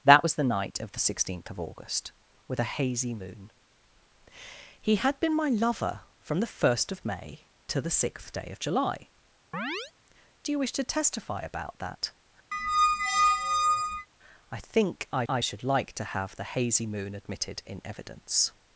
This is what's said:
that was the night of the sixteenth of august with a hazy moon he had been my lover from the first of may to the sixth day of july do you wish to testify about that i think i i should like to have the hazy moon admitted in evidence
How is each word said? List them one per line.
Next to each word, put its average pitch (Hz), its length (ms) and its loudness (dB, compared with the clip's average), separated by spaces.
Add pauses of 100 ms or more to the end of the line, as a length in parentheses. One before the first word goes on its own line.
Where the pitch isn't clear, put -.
that 143 220 10
was 165 120 0
the 143 100 2
night 101 340 0
of - 140 -6
the - 60 -8
sixteenth - 520 -4
of 95 80 -6
august - 540 -6 (340)
with 127 140 -2
a 113 100 0
hazy 123 440 -2
moon 98 340 -10 (1300)
he 214 160 4
had 262 240 2
been 320 160 4
my 302 140 2
lover 214 520 0 (220)
from 151 160 0
the 220 80 0
first - 460 2
of - 120 -10
may 87 360 -6 (260)
to 139 140 -2
the 165 100 -4
sixth - 400 -2
day - 220 -6
of - 60 -12
july 208 480 -2 (1400)
do 294 80 -2
you 294 60 0
wish 269 140 0
to 277 100 -2
testify 247 600 -2
about 80 340 -8
that - 320 -8 (2500)
i 110 80 -8
think - 520 0
i 131 160 0
i 127 120 0
should 107 240 -4
like 135 300 0
to - 100 -6
have 95 340 -4
the 101 60 -8
hazy 120 420 0
moon 101 300 -4
admitted - 500 -8
in 98 180 -10
evidence - 680 -4 (240)